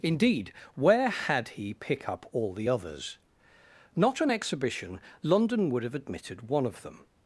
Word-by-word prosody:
Indeed, 215 +9 +3 0.2
where 250 +4 +6
had 125 - 0
he 105 -1 -8
pick - - -5
up - - -6
all 110 -6 -2
the 110 +4 -2
others? 85 - -3 0.8
Not 250 - +4
an 315 -4 +3
exhibition 125 - -2 0.2
London 200 - +3
would 125 -1 0
have 120 +4 -5
admitted 130 -5 -10
one 145 -3 +2
of 110 - -9
them. - - -17
140 Hz, 155 wpm, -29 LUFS, -, 0.8 s, where